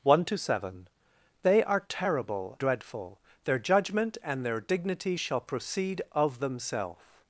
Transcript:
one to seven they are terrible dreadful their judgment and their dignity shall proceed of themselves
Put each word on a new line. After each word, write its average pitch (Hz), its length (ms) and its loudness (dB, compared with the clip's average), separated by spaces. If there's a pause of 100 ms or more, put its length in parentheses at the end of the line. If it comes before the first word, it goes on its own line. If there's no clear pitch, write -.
one 156 220 8
to 208 120 -2
seven 92 500 -4 (560)
they 202 200 6
are 196 180 0
terrible 110 800 -4
dreadful 110 600 -4 (240)
their 131 160 0
judgment 202 640 2
and 135 200 -4
their 113 160 0
dignity 180 580 -2
shall 131 260 -2
proceed 190 600 -6 (120)
of 147 260 0
themselves 120 640 -6 (260)